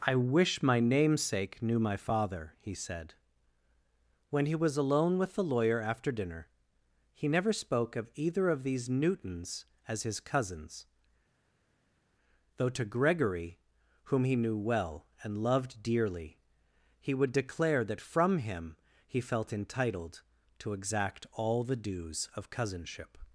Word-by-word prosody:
"I 130 - +4
wish 150 +10 +4
my 125 -4 +6
namesake 135 -5 +3
knew 115 0 +2
my 110 -3 +2
father," 95 -6 -2
he - - -9
said, 80 -2 -8 1.2
when 145 0 +2
he 160 - +1
was 160 -3 +2
alone 150 +5 +4
with 190 0 -1
the 205 - +2
lawyer 115 -7 +3
after 115 +6 -2
dinner. 85 -8 -7 0.7
He 150 - -3
never 180 +9 +4
spoke 120 - -1
of 115 -1 -5
either 175 +4 +1
of 150 -6 +1
these 130 -2 -2
Newtons 125 - -1 0.2
as 110 -2 -3
his 110 -2 -3
cousins, 80 - -4 1.7
though 125 - +2
to 125 0 -2
Gregory, 110 - +1 0.5
whom 130 -2 +2
he 130 0 +3
knew 115 -2 +1
well 105 -8 -1 0.2
and 105 0 -5
loved 125 -1 +1
dearly, 100 -9 -1 0.6
he 140 - -2
would 135 -1 +2
declare 140 -1 +2
that 110 0 -6
from 175 +2 +3
him 85 - -7 0.3
he 125 - -1
felt 120 -2 -3
entitled 100 -5 -3 0.4
to 105 - -5
exact 100 0 -2
all 115 +2 0
the 130 +2 -1
dues 85 -8 -5
of - - -10
cousinship. 95 -9 -6
115 Hz, 140 wpm, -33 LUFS, 100-140 Hz, 1.7 s, my